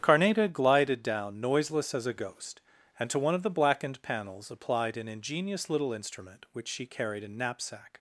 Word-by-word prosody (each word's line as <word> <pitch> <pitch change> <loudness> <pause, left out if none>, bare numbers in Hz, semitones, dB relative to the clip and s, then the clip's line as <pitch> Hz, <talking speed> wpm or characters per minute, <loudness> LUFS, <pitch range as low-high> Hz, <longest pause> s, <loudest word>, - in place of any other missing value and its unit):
Carneta 200 +8 +7
glided 135 - +4
down, 105 -2 -3
noiseless 150 +5 +1
as 130 -3 -2
a 125 - -1
ghost, 95 -4 -9 0.4
and 120 0 -2
to 140 - +1
one 155 +5 +3
of 180 - -2
the 220 - +1
blackened 145 -5 +2
panels 100 -3 -6
applied 115 -2 -2
an 115 -1 -7
ingenious 160 - -5
little 145 -5 0
instrument 100 -3 -10
which 115 -2 -10
she 130 - -5
carried 105 -4 -5
in 105 0 -12
knapsack. 120 0 -6
125 Hz, 175 wpm, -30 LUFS, 110-150 Hz, 0.4 s, Carneta